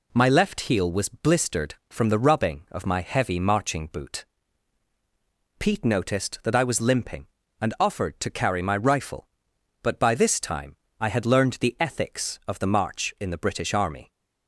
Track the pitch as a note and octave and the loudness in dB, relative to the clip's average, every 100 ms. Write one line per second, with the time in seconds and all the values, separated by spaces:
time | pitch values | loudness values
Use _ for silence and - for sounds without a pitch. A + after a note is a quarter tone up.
0 | _ A#2 B2+ C#3+ G3 - - A2 F2 F2+ | _ 2 6 4 2 -4 -2 0 2 -2
1 | - - D3 E3 - E2+ D2+ - _ - | -4 -2 2 2 0 -4 -6 -10 _ -2
2 | A2 G#2+ C3+ D#3 F2+ D2 - F2+ F#2 F#2 | 2 4 4 4 0 -4 -10 -8 -2 -2
3 | E2+ C3+ B2+ F2 F#2+ G#2 - E2 D#2 - | 0 -2 0 0 2 0 0 -6 -8 -10
4 | C2+ - - _ _ _ _ _ _ _ | -10 -12 -14 _ _ _ _ _ _ _
5 | _ _ _ _ _ _ G#3 G#3 A#2+ G2+ | _ _ _ _ _ _ -2 0 0 0
6 | - G2 - - A#2 A#2+ B2+ A2+ A#2 B2+ | 0 -4 -6 -6 0 0 2 0 2 2
7 | G2+ C#2+ C#2+ _ _ _ A2+ - G2+ - | 0 -12 -14 _ _ _ -4 0 -2 0
8 | F2+ - - - A2 F#2 F#2 G2+ B2 C#3 | -6 -4 -8 -2 0 0 0 0 2 0
9 | - - _ _ _ _ _ _ A#2+ - | -2 -14 _ _ _ _ _ _ -4 2
10 | A#2+ A#2+ A3 - - D2+ C#2+ - _ _ | 2 4 2 2 -2 -6 -8 -20 _ _
11 | A2 A#2+ A2 C3 C3 - B2 - E3 - | -2 0 4 4 4 2 -2 0 -4 -2
12 | - - - - - G2+ G2 G#2 F2+ - | -6 -4 -8 -8 -8 -4 0 2 0 -4
13 | - - F#2+ E2+ G#2 - E2+ G#2 F#2 C2+ | -8 -6 -8 -2 -4 -2 -2 0 0 -4
14 | - _ _ _ | -16 _ _ _